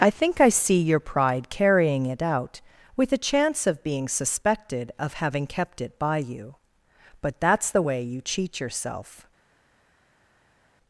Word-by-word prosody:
I 200 - +8
think 320 +8 0
I 270 - +10
see 190 -4 +4
your 160 -2 +3
pride 130 -4 -1
carrying 170 -10 +3
it 130 +4 -5
out, 155 -7 -3 0.3
with 260 +1 +1
a 270 - +3
chance 295 +1 +1
of 170 -6 0
being 140 -3 -4
suspected 140 - -1
of 150 0 -5
having 145 -3 -3
kept 180 -1 -6
it 120 - -10
by 155 +1 0
you. 125 -1 -10 0.6
But 145 -1 -6
that's 210 +6 +3
the 200 - +2
way 135 -7 -2
you 120 +2 -8
cheat 185 +5 -4
yourself. 125 -4 -8
155 Hz, 155 wpm, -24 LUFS, 130-200 Hz, 0.6 s, I